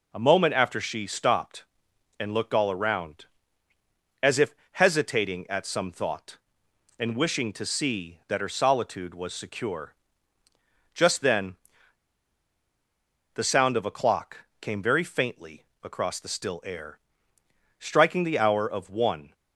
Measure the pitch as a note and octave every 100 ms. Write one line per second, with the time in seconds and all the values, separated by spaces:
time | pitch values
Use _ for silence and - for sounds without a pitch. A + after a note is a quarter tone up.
0 | _ G2+ A#2+ F#3 E3 B2 B2 A2 - A2+
1 | G2+ - C3 G2+ D2 - _ _ _ _
2 | _ _ G#2 A2 A2+ A2+ G#2 F#2 G#2+ G2+
3 | E2 D2+ - _ _ _ _ _ _ _
4 | _ _ C#3 C3+ C#3 _ _ - F#3 D#3
5 | - A#2+ G2 F2+ - G2 - G#2 F#2+ -
6 | F2+ D#2 - - _ _ _ _ _ _
7 | A#2 A2+ D#3+ - A#2 - G#2+ - D3 G#2+
8 | E2+ E2+ _ G2+ G2 - C3 C3+ G2+ G2+
9 | F2+ F2 F2+ - G2 - A#2 E2+ C#2+ _
10 | _ _ _ _ _ _ _ _ _ -
11 | E3+ - C3+ G#2+ F#2+ F2+ _ _ _ _
12 | _ _ _ _ _ _ _ _ _ _
13 | _ _ _ - A2+ C#3 C3 A#2 G2 -
14 | A#2+ F#2+ - - _ _ - G2+ G#2 D3
15 | F3 - B2 - E2 D#2 _ _ - -
16 | F#2 - - - - E2+ G2 F2 D2+ -
17 | _ _ _ _ _ _ _ _ - D#3
18 | E3 F3+ E3+ C#3 A2 G#2 G#2+ G#2 F2 G2+
19 | A#2 D#2+ D2 _ _